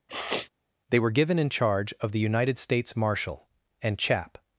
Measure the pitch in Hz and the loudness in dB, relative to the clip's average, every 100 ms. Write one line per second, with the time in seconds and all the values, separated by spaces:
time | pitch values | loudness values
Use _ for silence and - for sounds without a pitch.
0 | _ - - - - _ _ _ _ 120 | _ -8 -4 -4 -6 _ _ _ _ 2
1 | 113 110 156 175 143 - 113 98 104 - | 4 2 2 2 0 2 2 2 -2 -6
2 | 110 107 107 113 127 123 - 120 117 117 | -4 0 0 2 0 -2 0 -2 0 -2
3 | 107 101 - 73 _ _ _ _ 110 101 | -2 -2 -4 -10 _ _ _ _ -4 -2
4 | - 110 85 - _ | 0 -2 -2 -18 _